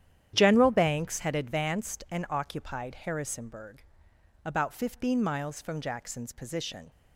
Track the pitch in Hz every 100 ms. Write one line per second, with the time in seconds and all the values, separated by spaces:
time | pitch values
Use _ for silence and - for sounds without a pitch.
0 | _ _ _ - 202 220 262 214 165 151
1 | 165 - 160 147 127 156 151 175 - -
2 | - 170 175 147 143 151 - 131 127 135
3 | - 156 143 - 117 113 107 113 - _
4 | - _ _ _ 160 151 147 - 240 -
5 | 247 254 190 143 143 143 - 160 143 120
6 | - 127 120 - 120 165 - 101 80 _
7 | _